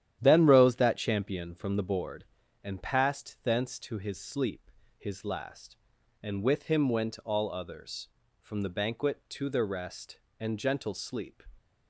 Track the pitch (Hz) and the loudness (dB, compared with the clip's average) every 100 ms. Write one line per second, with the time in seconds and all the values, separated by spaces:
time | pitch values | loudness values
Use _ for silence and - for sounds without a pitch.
0 | _ _ 127 160 160 131 127 120 120 - | _ _ 6 8 10 10 8 6 0 2
1 | - 107 98 92 87 87 101 101 95 95 | -2 -2 -2 -6 -6 -8 -2 -2 0 -2
2 | 76 71 - _ _ _ 104 95 - 131 | -4 -10 -18 _ _ _ -10 -8 -2 0
3 | 135 139 - - - 117 127 - - 110 | 0 -2 -14 -6 -2 0 -2 -10 -10 -8
4 | 101 95 - 139 123 76 - - _ _ | -6 -8 -10 -4 -4 -4 -20 -20 _ _
5 | 107 95 104 87 - - - - _ _ | -10 -8 -6 -8 -8 -18 -20 -20 _ _
6 | _ _ 107 101 110 147 - 156 139 113 | _ _ -8 -2 0 -2 0 0 2 0
7 | 110 - - 107 104 90 85 80 - - | -2 -6 -2 -2 -2 -6 -10 -14 -14 -16
8 | - _ _ _ - 104 98 95 104 113 | -16 _ _ _ -8 -4 -4 -2 -4 0
9 | 143 - _ - 139 127 104 95 90 - | -2 -2 _ -8 -4 -2 -2 -4 -8 -12
10 | - - _ _ 113 107 131 139 110 95 | -18 -20 _ _ -6 -2 -2 -2 -6 -10
11 | - 120 92 _ - - _ _ | -8 -8 -8 _ -20 -20 _ _